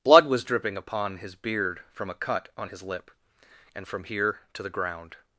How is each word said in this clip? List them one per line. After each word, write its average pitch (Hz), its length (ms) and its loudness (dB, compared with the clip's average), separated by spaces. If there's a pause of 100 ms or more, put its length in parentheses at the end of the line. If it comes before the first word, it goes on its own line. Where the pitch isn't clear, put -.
Blood 156 220 12
was 127 180 0
dripping 107 340 -4
upon 101 400 -6
his 92 180 -14
beard 101 460 -4 (120)
from 98 160 -8
a 90 60 -10
cut - 420 -6
on 104 120 -10
his 92 140 -14
lip, 92 300 -10 (640)
and 98 100 -12
from 98 200 -10
here 104 340 -4 (140)
to 101 100 -12
the 98 60 -8
ground. 87 480 -8 (200)